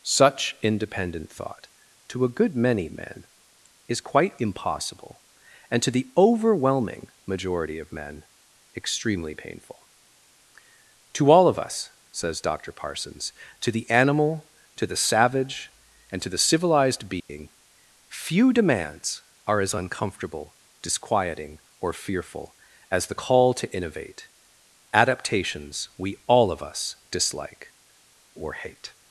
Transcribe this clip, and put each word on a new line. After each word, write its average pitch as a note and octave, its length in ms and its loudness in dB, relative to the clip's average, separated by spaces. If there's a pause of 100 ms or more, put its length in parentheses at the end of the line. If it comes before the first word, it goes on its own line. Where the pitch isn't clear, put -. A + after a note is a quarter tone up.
Such - 600 2
independent G2 680 -2
thought, - 360 -14 (400)
to B2+ 180 0
a B2 40 0
good F3+ 260 0
many A#2 340 2
men, - 380 -14 (600)
is A#2+ 140 -4
quite E3 380 2
impossible, - 840 -6 (480)
and A#2+ 140 0
to C3+ 80 0
the B2+ 260 -2
overwhelming F3+ 960 4 (160)
majority F2 500 -4
of D#2 160 -12
men, D2+ 320 -12 (500)
extremely E2+ 600 -4
painful. - 540 -18 (1300)
"To C#3+ 160 4
all F3 200 10
of G#2+ 100 -2
us," - 320 -10 (200)
says E2 280 -6
Doctor D#2 320 -4
Parsons, - 640 -10 (260)
"to A#2+ 120 -2
the A2 180 -4
animal, D3+ 560 2 (320)
to A2 80 -2
the F#2+ 100 -8
savage B2+ 760 2 (400)
and F#2+ 120 -6
to F#2 80 -8
the F#2 80 -4
civilized C#3+ 720 2
being, D#2 400 -10 (580)
few A3+ 460 2
demands G2+ 680 0 (240)
are G#2 140 2
as F#2+ 140 0
uncomfortable,... F2+ 840 -6 (260)
disquieting E2 760 -4 (220)
or F2 100 -2
fearful, - 640 -8 (340)
as F#2 180 0
the - 80 -8
call B2+ 420 4
to - 200 -6
innovate... E2 540 -10 (640)
Adaptations G#2 1040 0
we F#2+ 200 -6 (100)
all A#2+ 240 8
of D#2+ 100 -6
us - 360 -10 (140)
dislike - 640 -6 (600)
or D#2 180 -8
hate. - 400 -14 (180)